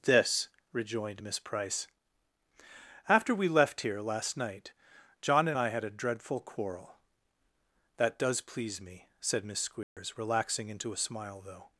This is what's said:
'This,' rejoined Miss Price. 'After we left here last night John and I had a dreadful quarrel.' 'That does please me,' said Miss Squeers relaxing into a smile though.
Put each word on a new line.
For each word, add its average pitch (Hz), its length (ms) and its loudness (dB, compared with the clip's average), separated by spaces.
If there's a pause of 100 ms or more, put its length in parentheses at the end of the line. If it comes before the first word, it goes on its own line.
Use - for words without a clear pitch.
'This,' - 460 6 (240)
rejoined 107 500 -4
Miss 104 180 -6
Price. - 480 -4 (1200)
'After 220 260 6
we 190 140 2
left 156 340 6
here 104 200 -2
last 107 360 -4
night 104 360 -6 (500)
John 147 260 4
and 147 100 0
I 120 140 2
had 110 140 -2
a 107 60 -4
dreadful 117 500 -4
quarrel.' 90 560 -8 (1000)
'That 117 220 2
does 127 240 0
please 104 400 -8
me,' 90 260 -18 (120)
said 107 240 -2
Miss 104 160 -6
Squeers - 580 -10
relaxing 110 500 0
into 107 240 -8
a 95 60 -6
smile 104 420 -6
though. 95 300 -16 (100)